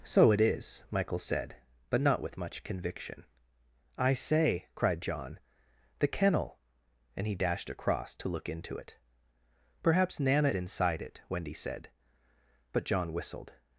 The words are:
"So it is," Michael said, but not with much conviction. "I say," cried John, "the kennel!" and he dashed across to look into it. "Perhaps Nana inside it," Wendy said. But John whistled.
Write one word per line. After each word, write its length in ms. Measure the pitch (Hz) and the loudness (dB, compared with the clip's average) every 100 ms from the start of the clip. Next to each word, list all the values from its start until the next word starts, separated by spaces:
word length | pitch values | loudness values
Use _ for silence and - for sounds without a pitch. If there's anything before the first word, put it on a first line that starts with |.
"So 280 | - - 135 | 2 6 8
it 100 | 104 | 8
is," 420 | 110 82 - - - | 4 2 -6 -10 -4
Michael 300 | 98 90 87 | -2 0 -4
said, 380 | - 71 67 - _ _ _ | -2 -4 -4 -12 _ _ _
but 100 | 123 | 2
not 200 | 143 127 | 2 2
with 140 | 76 - | -2 -6
much 260 | 87 - | -8 -8
conviction. 640 | - 92 90 - - - - _ _ _ _ _ _ - | -6 -4 -4 -6 -12 -12 -18 _ _ _ _ _ _ 0
"I 180 | 131 | 2
say," 520 | 131 - 156 147 90 - | 2 2 4 4 0 -6
cried 260 | - 104 85 | -2 0 0
John, 400 | - 78 67 - _ _ _ _ _ _ | -4 -6 -6 -12 _ _ _ _ _ _
"the 80 | 143 | -2
kennel!" 500 | - 196 147 69 - _ _ _ _ _ | 2 4 4 -2 -10 _ _ _ _ _
and 120 | - 107 | -6 -4
he 80 | |
dashed 340 | 95 90 87 - | 0 0 -2 -6
across 460 | - - 71 60 | -4 -2 -2 -4
to 140 | - - | -8 -4
look 200 | 85 - | -4 -4
into 280 | 82 - | -8 -6
it. 220 | - - - _ _ _ _ _ _ _ _ | -10 -12 -20 _ _ _ _ _ _ _ _
"Perhaps 360 | 170 170 185 - | 2 2 2 0
Nana 320 | 135 143 147 | 2 4 2
inside 480 | 95 90 - 87 82 | 0 -2 0 0 0
it," 180 | - - _ | -8 -12 _
Wendy 240 | 92 78 | -6 -4
said. 380 | 76 - - - _ _ _ _ _ _ _ _ | -6 -6 -6 -12 _ _ _ _ _ _ _ _
But 120 | 120 | -4
John 280 | - 98 85 | 0 0 0
whistled. 400 | 82 - 55 58 - _ | -4 -6 -10 -12 -20 _